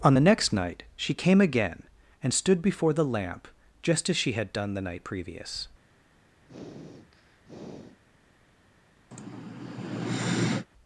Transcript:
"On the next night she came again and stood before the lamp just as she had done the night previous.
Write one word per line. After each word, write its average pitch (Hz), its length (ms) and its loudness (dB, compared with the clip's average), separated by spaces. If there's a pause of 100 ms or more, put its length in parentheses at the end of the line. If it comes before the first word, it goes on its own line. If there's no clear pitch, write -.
"On 135 120 8
the 131 80 8
next 196 320 6
night 90 320 -2 (100)
she - 180 -6
came 185 280 6
again 120 420 0 (400)
and 131 100 0
stood 185 300 2
before 170 300 2
the 156 120 2
lamp 101 440 -4 (340)
just 165 260 0
as 180 80 0
she 131 160 -2
had 107 200 -4
done 101 200 -2
the 98 80 -2
night 87 220 -8
previous. - 640 -10 (4000)